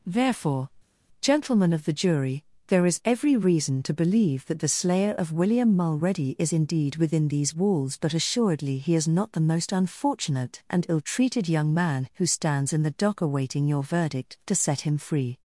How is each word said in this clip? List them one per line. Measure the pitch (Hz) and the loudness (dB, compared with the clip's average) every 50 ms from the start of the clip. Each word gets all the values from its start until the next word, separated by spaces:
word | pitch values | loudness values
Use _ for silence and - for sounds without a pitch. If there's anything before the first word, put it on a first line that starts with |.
| _ | _
"Therefore, | 185 175 233 262 262 220 - - 160 139 131 135 - - - _ _ _ _ _ _ _ _ - | -2 -2 0 0 0 0 0 -2 -2 -2 -2 -4 -8 -12 -20 _ _ _ _ _ _ _ _ 2
gentlemen | - 277 302 285 - 254 208 185 170 165 | 2 2 2 2 2 2 4 4 4 2
of | 160 151 | 0 0
the | 170 156 | -4 -2
jury, | - - 185 165 143 135 131 131 147 _ _ _ - _ | 0 0 0 2 2 0 -2 -4 -6 _ _ _ -20 _
there | - 196 180 175 | 0 2 4 4
is | 175 170 - _ | 2 0 0 _
every | 220 247 240 - 294 277 | -2 0 2 2 2 2
reason | 226 190 185 175 160 143 - 135 131 131 | 4 4 2 2 2 2 0 -2 -2 -2
to | - 151 | -4 -2
believe | - 165 170 196 226 220 160 135 131 - | 0 0 2 4 2 2 2 0 -2 -4
that | - 165 156 | -6 -6 -4
the | - 147 | -2 -2
slayer | - - - 180 180 185 196 208 - | -2 0 0 0 2 2 0 0 0
of | - 185 160 | -2 -4 -4
William | 156 160 175 208 233 247 247 226 202 | 0 0 2 2 2 2 4 4 4
Mulready | 180 175 165 156 151 165 185 196 - 139 131 139 | 4 2 0 0 0 0 -2 0 0 -2 -4 -2
is | - 170 151 | -2 -2 0
indeed | 170 160 156 147 170 160 147 143 - | 2 0 0 0 0 0 0 -2 0
within | 160 165 151 170 160 151 147 | 0 0 0 2 0 0 2
these | 143 147 147 139 156 | 0 0 -2 -2 -2
walls, | 160 190 208 196 151 135 135 139 | 0 0 0 2 0 -2 -4 -4
but | - - 156 156 | -4 -2 -2 0
assuredly | 160 - - - 247 233 202 160 139 147 139 135 | -2 -2 -2 0 0 0 0 0 0 -2 -4 -4
he | 131 135 170 170 | -4 0 0 0
is | 165 151 | 2 2
not | 160 160 180 214 - | 2 0 0 0 -2
the | - 165 | -2 0
most | 160 156 160 165 - - | 2 2 2 0 -2 -2
unfortunate | 196 185 185 170 - - - 285 277 - - - 139 131 127 120 - - _ _ | 0 0 0 -2 -4 -2 -2 -2 -2 -2 -4 -4 -2 -2 -4 -6 -10 -18 _ _
and | - 175 170 - | -2 -2 0 0
ill | 165 156 | -2 -2
treated | - - - - 254 254 - 247 185 | -2 -4 -2 0 0 0 0 -2 0
young | 165 160 156 151 151 156 | 0 0 2 2 2 2
man | 170 180 165 139 131 131 - _ | 2 0 0 0 -2 -4 -6 _
who | - 185 | -4 -2
stands | 160 - - - 160 143 139 139 139 - | -2 -2 -2 0 0 0 0 0 0 0
in | 156 151 | 0 0
the | 156 | -2
dock | 147 - 202 208 202 - | -2 0 -2 -2 0 -2
awaiting | 175 151 139 139 131 131 - 143 143 147 | -2 -2 0 -2 -2 -2 -2 0 0 0
your | 147 143 139 | 0 0 -2
verdict | - 170 175 170 151 139 131 127 _ - _ _ | -2 -2 -2 -2 -2 -2 -6 -8 _ -16 _ _
to | - 202 | -4 -4
set | - - - 143 - | -2 0 -2 -2 -2
him | - 151 151 | -2 -2 -2
free." | 147 - - 165 143 131 120 127 _ _ _ _ | -2 -2 -2 -2 -2 -2 -2 -6 _ _ _ _